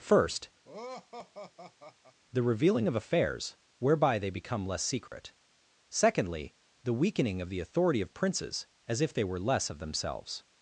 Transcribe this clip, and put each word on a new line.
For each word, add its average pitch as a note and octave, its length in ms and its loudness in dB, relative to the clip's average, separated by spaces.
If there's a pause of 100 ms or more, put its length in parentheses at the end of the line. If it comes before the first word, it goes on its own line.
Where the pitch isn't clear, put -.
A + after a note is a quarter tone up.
First, - 480 4 (1800)
the B2 100 0
revealing E3+ 460 2
of A#2+ 80 0
affairs, G#2+ 580 0 (240)
whereby C#3 400 4
they G2 120 -2
become G2 360 -4
less F#2 160 -4
secret. - 500 -8 (560)
Secondly, F2 680 0 (280)
the B2 100 0
weakening A#2+ 480 2
of F2 80 -6
the F#2 120 -4
authority E3 400 2
of F2+ 120 -4
princes, - 540 -4 (220)
as A#2 120 0
if D#3 120 0
they B2 100 0
were F#2 160 -2
less A#2+ 300 0
of D#2+ 100 -10
themselves. D2+ 640 -6 (180)